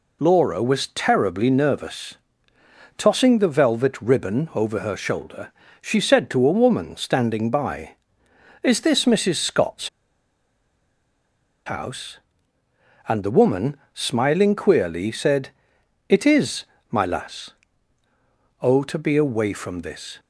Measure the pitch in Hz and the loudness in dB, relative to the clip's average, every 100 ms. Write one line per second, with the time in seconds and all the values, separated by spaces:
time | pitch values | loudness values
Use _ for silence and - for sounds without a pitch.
0 | _ _ 151 180 123 85 120 135 - - | _ _ 2 4 2 0 -2 -2 -4 -4
1 | - 233 101 90 117 131 147 110 - - | 0 2 0 0 0 2 0 -2 -6 -14
2 | - - _ _ _ _ _ _ - - | -16 -18 _ _ _ _ _ _ -20 0
3 | 214 - 254 233 196 135 131 117 135 - | 2 4 4 4 2 4 2 2 -2 -2
4 | 107 123 92 117 160 - 110 107 101 90 | 0 0 2 -4 -2 -2 -2 -2 -6 -6
5 | - 90 - - - _ - _ - 220 | -6 -6 -8 -16 -18 _ -20 _ -4 -2
6 | - - 127 131 127 202 247 165 80 71 | 4 2 2 2 2 4 2 2 -4 -12
7 | - 139 117 110 113 147 120 73 78 _ | -2 0 0 0 -2 -2 -4 -8 -12 _
8 | _ _ _ _ _ - 302 233 330 285 | _ _ _ _ _ -4 0 2 2 2
9 | - 220 196 147 - - - - - _ | 2 2 0 -4 -2 -2 -2 -4 -16 _
10 | _ _ _ _ _ _ _ _ _ _ | _ _ _ _ _ _ _ _ _ _
11 | _ _ _ _ _ _ - 73 113 131 | _ _ _ _ _ _ -10 -10 -8 -12
12 | - - _ _ _ _ _ _ _ _ | -16 -20 _ _ _ _ _ _ _ _
13 | - 110 95 143 233 92 127 - _ - | -4 -4 2 4 4 2 -4 -6 _ -10
14 | - 120 139 165 202 202 - 147 87 82 | -4 0 0 2 2 2 2 2 2 -4
15 | 104 117 151 139 135 _ _ _ _ _ | -6 -2 0 0 -4 _ _ _ _ _
16 | _ 196 285 302 139 - - _ _ 110 | _ 2 4 2 0 -6 -14 _ _ -2
17 | 92 82 - - - _ _ _ _ _ | -2 -4 -8 -18 -20 _ _ _ _ _
18 | _ _ _ _ _ _ 131 135 139 165 | _ _ _ _ _ _ 2 2 0 -6
19 | 156 147 147 110 107 - 101 90 80 71 | 0 0 0 0 -2 -4 -8 -10 -10 -14
20 | - - | -18 -20